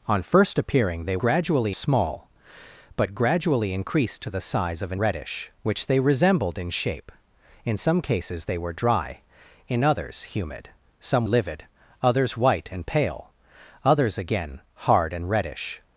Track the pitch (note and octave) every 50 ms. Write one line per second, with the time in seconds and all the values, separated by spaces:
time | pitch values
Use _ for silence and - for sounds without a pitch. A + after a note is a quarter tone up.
0 | _ - G#2+ F#2+ F2 - - F#3 G3+ - - - B2+ - - C3+ A2 F#2 E2+ D#2+
1 | D#2+ F2+ F#2 F#2 A#2+ A#2 C3 F3 E3 - D#3+ C3 A2+ G#2 F#2+ - - C#3+ C#3 A#2
2 | F#2 D#2 D2 - - _ _ _ _ - - - - - - - - _ - -
3 | A2 F#2 G2+ - A#2+ A#2+ D#3 F3 - E3+ D3 A#2+ A2 F#2+ F#2 F#2+ F#2 - - D#3+
4 | B2 G2+ - - - G#2+ F2+ F#2+ - - - A2+ F#2 E2+ E2+ D#2+ G2+ F2 F#2 F#2
5 | G#2+ G#2+ F2 D2+ C2+ - - - - - _ _ _ A2 G2+ - - - C3+ C3+
6 | B2+ C#3+ C#3+ B2 D#3 F#3 G3 D#3 G#2 F2 D#2+ F#2+ F2+ F2 - - - - E2 -
7 | _ - - _ _ _ _ _ _ _ - - _ A#2+ G#2+ G2+ - D#3+ E3 F3+
8 | - - B2 F2+ E2+ - F2+ E2 - - F#2+ E2+ E2+ E2+ E2 - - A#2+ A#2 F#2
9 | D2 B1+ - - _ _ _ - - - - _ _ _ B2+ A#2 C3 D3+ D3 -
10 | D2 B1 - - - - - A2 F2+ D2+ C#2 - - - - _ _ _ _ _
11 | - - - B2 A#2 G2 G#2+ A#2+ G2 E2 D#2 - - _ _ _ _ _ _ _
12 | - B2 A#2+ C3+ C3 A#2 - A2 A#2+ C3 A2 E2 - - - F#2 D#2+ - - D#3
13 | C3+ F2+ C2+ - - - _ _ _ _ _ - - - - - - C3 D3+ D3
14 | C3+ A2 - - F2+ E2+ A2 G2 E2 D2 C2+ C#2 _ _ _ - - - A#2 F#2
15 | E2 D#2+ F2 E2+ F2 F2+ A2 G#2+ F2 D#2 C2 - - - - - _ _ _